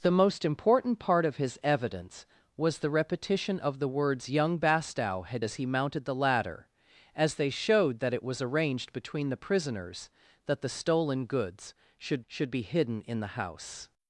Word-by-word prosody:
The 180 - +5
most 190 +2 +5
important 230 - +4
part 175 -3 +3
of 150 -6 0
his 130 -3 -3
evidence 120 -11 -1 0.3
was 160 +1 +1
the 155 - 0
repetition 180 +5 0
of 145 -3 -2
the 145 0 -1
words 135 -2 -1
young 155 +4 +2
Bastow 155 - +1
had 120 -1 -4
as 110 0 -3
he 135 - -4
mounted 135 +2 -1
the 140 - -2
ladder, 130 -9 +1 0.5
as 155 -2 +2
they 145 -2 +1
showed 160 - +3
that 125 0 0
it 125 - -2
was 130 0 -4
arranged 135 -2 -1
between 140 +2 -4
the 125 - -3
prisoners 115 - -3 0.3
that 145 0 -1
the 135 - -3
stolen 140 0 +1
goods 110 -7 -4 0.2
should 150 -5 -3
should 150 -5 -4
be 125 -2 -3
hidden 120 -10 -1
in 115 0 -5
the 100 -2 -7
house. - - -8
140 Hz, 180 wpm, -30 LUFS, 125-160 Hz, 0.5 s, The